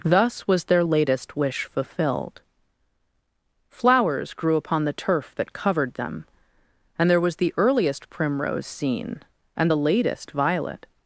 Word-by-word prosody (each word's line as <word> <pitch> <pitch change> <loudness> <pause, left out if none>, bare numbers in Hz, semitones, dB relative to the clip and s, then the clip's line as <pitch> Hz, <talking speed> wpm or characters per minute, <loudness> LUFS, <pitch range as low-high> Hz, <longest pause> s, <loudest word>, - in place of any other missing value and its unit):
Thus 195 +8 +3
was 185 -4 +2
their 175 -1 +4
latest 155 -6 +1
wish 140 -3 -1
fulfilled. - - -3 1.3
Flowers 250 -1 +3
grew 160 -1 +1
upon 155 0 -1
the 145 - -1
turf 165 -5 -2
that - - -4
covered 155 -11 -1
them, - - -7 0.7
and 170 +1 +3
there 175 -1 +5
was 175 -2 0
the 175 -2 0
earliest 195 - +2
primrose 145 -3 -3
seen, 135 -4 -5 0.3
and 165 0 +2
the 160 - +3
latest 155 +12 0
violet. - - -2
165 Hz, 135 wpm, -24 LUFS, 150-180 Hz, 1.3 s, there